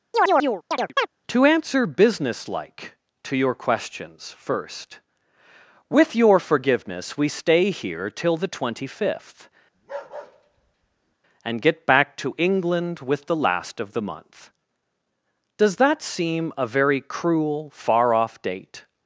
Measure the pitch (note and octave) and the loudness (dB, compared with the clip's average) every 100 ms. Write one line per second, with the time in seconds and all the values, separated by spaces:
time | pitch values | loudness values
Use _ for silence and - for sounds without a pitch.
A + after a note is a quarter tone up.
0 | _ A4+ F#4+ E4 D4 F#3+ _ D#4 G3 - | _ 0 4 4 2 -2 _ -6 -2 -2
1 | A#4+ _ - B3 C#4 D#4+ - C4+ A3+ C3+ | -4 _ -2 4 4 4 0 -2 -2 4
2 | A3+ G3+ C3+ G#2+ - E2+ D2+ - - _ | 4 4 -4 -4 -6 -8 -8 -16 -20 _
3 | _ _ - C3+ C3 A#2+ - A#2 - - | _ _ -6 0 0 0 0 0 -2 -14
4 | E2 D#2+ - - - A#2 D#2 - - - | -16 -16 -20 -14 -4 -4 -4 -16 -18 -20
5 | _ _ _ _ _ - _ _ _ B3+ | _ _ _ _ _ -20 _ _ _ 2
6 | D#4+ A#3 A3+ F#3 - D3 C3 A#2+ - F2+ | 4 4 6 4 4 0 2 0 -2 -10
7 | - - D3 - - E3 G3+ F3 G2 E2 | -10 -4 -4 -2 2 2 2 -2 -8 -6
8 | G2+ - E3+ E3 F#3+ - B2+ A2+ C3+ - | -8 -4 -4 -2 -6 -6 -6 -6 -12 -6
9 | G3+ F2+ - _ - _ _ _ _ C#5+ | -4 -4 -12 _ -20 _ _ _ _ -14
10 | - D4 - _ _ _ _ _ _ _ | -12 -18 -18 _ _ _ _ _ _ _
11 | _ _ _ _ A2+ A#2 D3+ E3 - C3+ | _ _ _ _ -8 0 0 0 2 4
12 | C#3+ - C3+ - F3 F#3+ F3 F3 F3 E3+ | 4 -4 -8 -2 0 0 0 -2 -4 -8
13 | B2+ C#3 - E3 G#2+ F2+ E2+ - G2+ A#2 | -4 -4 -2 0 0 0 -6 -10 -6 -6
14 | G2+ D#2 _ - - _ _ _ _ _ | -6 -10 _ -20 -20 _ _ _ _ _
15 | _ _ _ _ _ - G#3+ F3 C#4 D#4 | _ _ _ _ _ 0 0 4 2 2
16 | - - E3 E3 E3 - A#2+ C3 C#3 C#3 | -6 -6 -4 -2 -4 -4 -2 2 2 0
17 | - - E3+ E3 D3+ D3 D3+ - - A2+ | -4 -4 0 0 0 -4 -10 -6 2 4
18 | A#2+ A2+ A2+ - G2+ F#2 - - _ _ | 4 2 0 -4 -8 -8 -12 -20 _ _